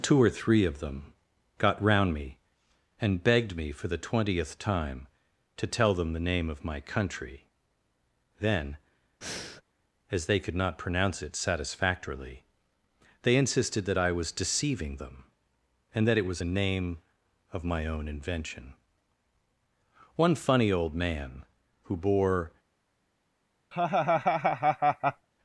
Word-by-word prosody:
Two 150 Hz, -3 st, +6 dB
or 110 Hz, -6 st, +7 dB
three 110 Hz, -3 st, +4 dB
of 75 Hz, -5 st, -3 dB
them 70 Hz, -1 st, -10 dB, 0.5 s
got -, -, +3 dB
round 100 Hz, -4 st, +5 dB
me 70 Hz, -3 st, -10 dB, 0.6 s
and 95 Hz, -6 st, 0 dB
begged 120 Hz, -5 st, +4 dB
me 80 Hz, -3 st, -6 dB
for 75 Hz, -, -7 dB
the 85 Hz, -1 st, -3 dB
twentieth 100 Hz, -8 st, -1 dB
time 70 Hz, -5 st, -3 dB, 0.5 s
to -, -, -3 dB
tell 110 Hz, -4 st, +4 dB
them 85 Hz, -3 st, -2 dB
the 80 Hz, -, -5 dB
name 85 Hz, -1 st, 0 dB
of 75 Hz, +1 st, -10 dB
my 75 Hz, -3 st, -5 dB
country. 70 Hz, -1 st, -5 dB, 0.9 s
Then, 90 Hz, -10 st, -1 dB, 1.3 s
as 90 Hz, -5 st, -2 dB
they 100 Hz, -2 st, +4 dB
could 85 Hz, -, -7 dB
not 95 Hz, -3 st, -1 dB
pronounce 90 Hz, -1 st, -1 dB
it -, -, -10 dB
satisfactorily, 70 Hz, -9 st, -2 dB, 0.8 s
they 120 Hz, +1 st, +6 dB
insisted 125 Hz, -5 st, +2 dB
that 95 Hz, -1 st, 0 dB
I 90 Hz, -1 st, +3 dB
was 85 Hz, -1 st, -2 dB
deceiving 95 Hz, -, -1 dB
them, 65 Hz, -2 st, -15 dB, 0.7 s
and 110 Hz, 0 st, +2 dB
that 115 Hz, -1 st, +5 dB
it 105 Hz, -, +3 dB
was 90 Hz, 0 st, -4 dB
a 90 Hz, +1 st, -3 dB
name 95 Hz, -3 st, -1 dB, 0.5 s
of -, -, -7 dB
my 85 Hz, -2 st, -2 dB
own 75 Hz, -1 st, -5 dB
invention. 75 Hz, -3 st, -7 dB, 1.4 s
One 165 Hz, 0 st, +5 dB
funny 125 Hz, -8 st, +4 dB
old 85 Hz, -4 st, 0 dB
man, 75 Hz, -7 st, -4 dB, 0.4 s
who 100 Hz, -, -4 dB
bore 95 Hz, -2 st, +1 dB
90 Hz, 125 wpm, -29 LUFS, 75-100 Hz, 1.4 s, or